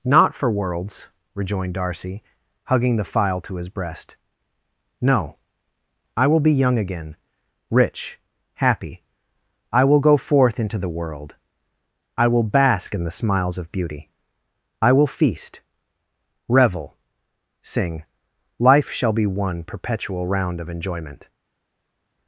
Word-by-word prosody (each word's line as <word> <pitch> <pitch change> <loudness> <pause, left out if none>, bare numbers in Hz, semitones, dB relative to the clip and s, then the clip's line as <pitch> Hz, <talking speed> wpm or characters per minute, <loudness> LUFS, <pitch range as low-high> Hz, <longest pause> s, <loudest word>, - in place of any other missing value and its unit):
"Not 135 +4 +6
for 125 -4 -1
worlds," 95 -1 -5 0.3
rejoined 95 -2 -4
Darcy, 90 +2 -5 0.4
hugging 125 -1 +2
the 105 -3 -1
phial 100 -5 0
to 95 - -10
his 90 0 -7
breast. 90 -4 -8 0.9
"No; - - +1 0.8
I 130 +4 +3
will 160 +2 +4
be 155 0 +4
young 125 -3 +2
again 85 -6 -6 0.5
rich - - +1 0.4
happy. - - -1 0.7
I 130 +2 +5
will 145 +1 +5
go 150 +1 +6
forth 130 -3 +3
into 110 -1 -2
the 90 -1 -4
world 80 -3 -8 0.8
I 120 - +4
will 120 0 +3
bask 110 -3 +2
in 90 - -3
the 85 +2 +1
smiles 95 -4 0
of 85 -2 -9
beauty 80 -5 -6 0.7
I 120 +3 +6
will 145 +2 +5
feast, 130 - -2 0.9
revel, 115 - +2 0.6
sing 80 -2 -2 0.5
life 135 +4 +6
shall 115 -3 +1
be 110 -1 +1
one 95 -4 -3
perpetual 90 +2 -5
round 90 -2 -2
of 85 - -10
enjoyment. 85 -3 -8
95 Hz, 125 wpm, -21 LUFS, 90-125 Hz, 0.9 s, Not